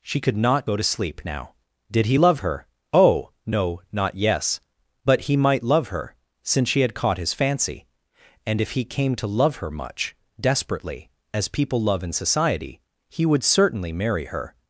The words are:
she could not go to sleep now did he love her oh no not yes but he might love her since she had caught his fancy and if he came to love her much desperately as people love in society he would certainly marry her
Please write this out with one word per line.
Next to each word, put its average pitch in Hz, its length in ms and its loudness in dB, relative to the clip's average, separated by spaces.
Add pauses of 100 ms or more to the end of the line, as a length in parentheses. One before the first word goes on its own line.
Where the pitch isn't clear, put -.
she - 200 -4
could 113 160 0
not 123 300 2
go 104 120 -2
to 107 80 -2
sleep - 400 -4
now 73 300 -8 (360)
did 110 160 2
he 127 120 2
love 165 240 4
her 78 280 -4 (240)
oh 143 400 4 (140)
no 92 360 -2 (120)
not 98 220 -2
yes 95 440 -2 (460)
but 131 160 4
he 143 160 0
might 139 260 2
love 131 240 2
her 73 280 -8 (280)
since 131 240 0
she 139 140 2
had 120 120 0
caught 98 240 0
his 85 140 -4
fancy - 540 -2 (600)
and 110 140 0
if 107 120 -2
he 127 120 -2
came 135 320 -2
to 107 120 -4
love 131 300 0
her 78 120 -8
much - 460 -8 (220)
desperately 90 760 -4 (200)
as 104 160 -2
people 135 340 -2
love 98 220 2
in 87 80 -4
society 90 680 -2 (260)
he - 160 -2
would 151 200 4
certainly 98 500 2
marry 90 320 -2
her - 300 -8 (140)